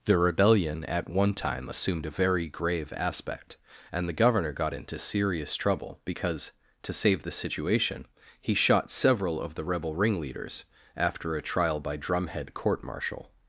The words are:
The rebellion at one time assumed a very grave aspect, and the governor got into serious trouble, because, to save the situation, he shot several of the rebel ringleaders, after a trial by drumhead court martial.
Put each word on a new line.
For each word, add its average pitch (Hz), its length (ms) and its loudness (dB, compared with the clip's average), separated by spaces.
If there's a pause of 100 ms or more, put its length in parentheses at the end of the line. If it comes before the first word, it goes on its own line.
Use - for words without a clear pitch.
The 101 120 6
rebellion 87 680 4
at 87 240 -4
one 98 240 2
time 64 360 -4
assumed 82 380 -2
a 78 40 -4
very 90 380 2
grave 82 480 -2
aspect, - 640 -4 (340)
and 87 160 -2
the 85 60 -4
governor 101 400 2
got 78 200 -2
into 73 240 -8
serious 92 580 0
trouble, - 500 -2
because, 85 460 -2 (320)
to - 100 -4
save 98 300 4
the 87 80 -4
situation, - 720 -2 (340)
he 110 140 -2
shot - 360 4
several 98 520 4
of 80 140 -6
the 80 80 -4
rebel 80 320 -2
ringleaders, 87 680 0 (320)
after 82 400 -2
a 76 60 -4
trial 82 380 0
by 73 180 -4
drumhead 85 560 -4
court - 300 0
martial. - 460 -8 (180)